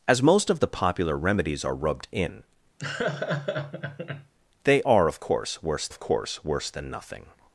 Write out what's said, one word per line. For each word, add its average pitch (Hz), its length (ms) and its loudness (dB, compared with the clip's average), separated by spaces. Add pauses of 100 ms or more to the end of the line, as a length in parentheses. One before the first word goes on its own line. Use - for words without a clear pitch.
As 127 160 4
most 180 260 6
of 185 100 2
the 101 80 2
popular 90 500 0
remedies 78 460 0
are 67 120 -2
rubbed 69 360 -2
in, - 320 -4 (2250)
they 139 180 4
are 104 260 6
of - 120 -2
course - 420 -2
worse 78 260 -2
of - 120 -16
course - 440 -2
worse 73 280 -4
than 69 200 -10
nothing. - 360 -14 (280)